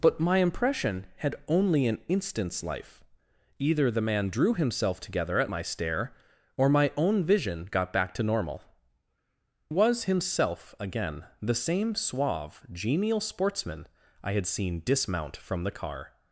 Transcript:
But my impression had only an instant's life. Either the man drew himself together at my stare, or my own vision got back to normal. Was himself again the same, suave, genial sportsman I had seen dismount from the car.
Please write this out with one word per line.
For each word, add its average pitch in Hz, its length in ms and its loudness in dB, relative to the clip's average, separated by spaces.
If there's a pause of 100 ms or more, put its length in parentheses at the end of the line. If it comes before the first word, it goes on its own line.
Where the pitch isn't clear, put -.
But 151 180 4
my 175 200 4
impression 147 640 0 (120)
had - 180 -2 (120)
only 165 380 4
an 113 220 2
instant's 110 560 -2
life. 76 400 -8 (560)
Either 147 320 2
the 110 100 0
man 107 280 2
drew 147 260 2
himself 113 440 0
together 90 400 -2
at 131 120 -2
my 85 120 -4
stare, 82 540 -4 (400)
or 135 140 4
my 147 260 4
own 185 300 2
vision 113 400 0
got 92 260 0
back 92 220 0
to - 100 -2
normal. 107 380 -2 (1080)
Was 226 360 2
himself 175 760 0
again 90 460 -4 (140)
the 110 140 0
same, 202 400 0
suave, 104 760 -4
genial 170 480 0
sportsman - 680 -4 (380)
I 98 80 -2
had 98 160 0
seen 87 340 -2
dismount 90 540 -2
from - 260 -4
the 98 100 -2
car. 69 420 -10 (180)